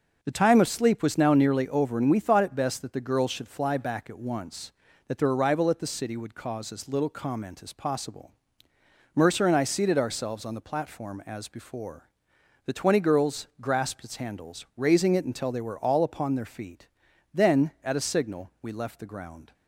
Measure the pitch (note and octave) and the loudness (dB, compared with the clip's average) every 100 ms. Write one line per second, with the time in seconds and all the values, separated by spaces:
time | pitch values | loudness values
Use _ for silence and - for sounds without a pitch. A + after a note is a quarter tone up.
0 | _ _ - - G3+ A#3 F3+ - A#3 G#3+ | _ _ -10 2 6 8 6 4 2 4
1 | D#3 - D3+ C#3+ C#3 C3+ C3 C#3+ C3+ A#2 | 0 4 6 6 6 2 0 0 0 2
2 | B2+ G3+ - G#3 G3+ C3 B2+ - C3 C3+ | 4 4 4 4 4 0 -2 -4 -8 -8
3 | A#2+ C3 B2+ - A#2 - C#3 C#3+ B2 A2 | -2 0 0 -4 -10 -6 -2 -2 -4 -8
4 | - F#2+ A#2+ A#2 E2+ - - _ _ _ | -10 -10 -6 -6 -8 -14 -16 _ _ _
5 | _ C3+ C#3+ C3 C3+ D3+ E3+ D#3+ D#3 - | _ 0 2 2 2 2 2 0 -4 -6
6 | A#2+ A2+ A2 - B2 A2+ G#2+ G#2+ - C#3 | -6 -6 -10 -10 -8 -8 -8 -14 -4 -2
7 | D3+ - C#3+ A#2 G2 F2+ - - D3 C3+ | -2 -4 -6 -6 -8 -14 -18 -10 -6 -6
8 | - G2 - _ _ _ _ _ _ _ | -8 -16 -20 _ _ _ _ _ _ _
9 | _ - E3+ - F#3+ D#3 C3+ - G3 D3+ | _ 2 2 4 4 4 2 0 2 2
10 | A#2 - A2 G#2+ A2 A2 - D3+ D3 - | 0 -4 -8 -8 -10 -12 -8 -8 -8 -12
11 | G#2+ G2 A2 G#2+ G#2 A#2 - B2+ G#2 D2+ | -12 -12 -12 -12 -12 -16 -14 -12 -12 -14
12 | _ _ _ _ _ _ - - F#3 G3+ | _ _ _ _ _ _ -10 0 4 4
13 | E3 D3+ D3 - - _ B2+ C3 C3 - | 4 4 2 -4 -16 _ -2 -2 -2 -8
14 | A#2 - A#2+ G2+ E2+ F2 - - C#3 E3+ | -14 -10 -10 -10 -14 -18 -18 -2 4 4
15 | F#3 F3+ B2+ A#2+ C3 B2 A2+ G2+ B2 C#3+ | 4 2 0 -4 -4 -4 -8 -4 0 2
16 | E3 - C#3 C3 A2 - G2 E2+ _ _ | 0 -2 -4 -4 -6 -12 -14 -16 _ _
17 | _ _ _ D#3 G3+ C#3 D3+ _ C3 C#3 | _ _ _ 2 4 4 0 _ -6 -4
18 | - F3 A#2 F#2 F#2+ _ A#2 G#2+ A#2 - | -2 -2 -2 -10 -14 _ -12 -8 -10 -10
19 | G#2 G2+ F2 E2 D2+ _ | -14 -12 -12 -16 -20 _